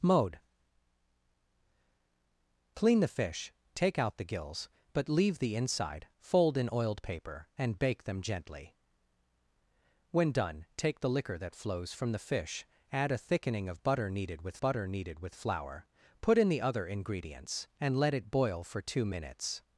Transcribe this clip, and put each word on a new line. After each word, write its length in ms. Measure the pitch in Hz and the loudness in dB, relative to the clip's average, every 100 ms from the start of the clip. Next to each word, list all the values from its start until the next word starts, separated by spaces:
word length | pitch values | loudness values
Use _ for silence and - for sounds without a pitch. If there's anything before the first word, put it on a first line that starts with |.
Mode. 360 | 175 180 98 - _ _ _ _ _ _ _ _ _ _ _ _ _ _ _ _ _ _ _ _ _ _ _ | 6 6 4 -4 _ _ _ _ _ _ _ _ _ _ _ _ _ _ _ _ _ _ _ _ _ _ _
Clean 260 | - 220 233 | 2 6 6
the 60 | 180 | 4
fish, 460 | - 95 - - _ _ | 2 -2 -2 -10 _ _
take 240 | - 190 - | 0 0 2
out 180 | 113 - | -2 -2
the 60 | |
gills, 440 | 87 95 71 - - _ _ | -6 -6 -6 -10 -10 _ _
but 140 | 143 143 | -4 2
leave 300 | 151 202 160 | 4 4 2
the 180 | 123 | -2
inside, 520 | 107 127 - 80 76 - _ | 0 0 0 -4 -6 -12 _
fold 400 | - 185 165 135 | 2 6 6 4
in 120 | 120 | 0
oiled 300 | 120 117 104 | 0 0 -2
paper, 440 | - 82 - 73 - | -6 -6 -8 -12 -12
and 220 | - 123 98 | -4 -2 0
bake 280 | 135 120 | 0 0
them 180 | - 95 | -4 -4
gently. 520 | 92 92 - 76 - _ _ _ _ _ _ _ _ _ _ _ _ _ _ | -4 -6 -6 -14 -14 _ _ _ _ _ _ _ _ _ _ _ _ _ _
When 220 | 165 165 | 2 4
done, 340 | 127 90 78 80 | 2 0 -4 -12
take 260 | - 156 - | -2 -2 0
the 80 | 131 | 0
liquor 280 | 135 - 85 | 0 -2 -6
that 180 | 87 | -8
flows 380 | - 107 90 87 | -6 -4 -4 -4
from 200 | - 123 | -4 -2
the 120 | 107 | -2
fish, 400 | - 131 80 - - _ _ | -2 -4 -2 -10 -12 _ _
add 200 | 135 139 | -2 0
a 60 | 123 | -2
thickening 520 | - 175 - 107 92 | 0 0 0 -2 -4
of 140 | 85 | -2
butter 260 | 135 135 101 | 0 0 0
kneaded 320 | 98 92 78 | -2 -4 -6
with 160 | 90 - | -8 -2
butter 260 | 135 131 95 | -2 0 -2
kneaded 320 | 98 90 78 | -4 -6 -8
with 160 | 90 | -10
flour; 520 | - 113 87 71 73 - _ - _ | -6 -2 -2 -4 -12 -16 _ -20 _
put 180 | - 226 | 4 6
in 80 | 202 | 6
the 140 | 147 | 4
other 260 | 127 113 87 | 2 0 -2
ingredients, 800 | 101 95 95 82 65 64 - - _ | -4 -2 -4 -6 -12 -10 -10 -10 _
and 160 | 143 131 | 0 2
let 180 | 147 | 2
it 160 | 139 104 | 0 0
boil 320 | 139 123 85 | 2 2 0
for 180 | 85 104 | -6 -8
two 240 | - 135 | -4 -2
minutes. 580 | 107 90 71 62 - - _ | 0 -2 -8 -8 -8 -8 _